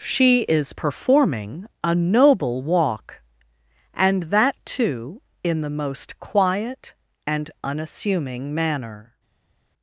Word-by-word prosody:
"She 255 -2 +5
is 155 -8 0
performing 155 - 0 0.2
a 170 0 +1
noble 175 - +4
walk, 155 -8 -1 0.7
and 190 -2 +2
that 215 - +3
too 150 - -3 0.2
in 165 -3 -1
the 150 - -4
most 145 -2 -5
quiet 205 +5 -1 0.3
and 150 0 -2
unassuming 145 -2 -3
manner." 120 -9 -4
160 Hz, 100 wpm, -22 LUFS, 140-200 Hz, 0.7 s, She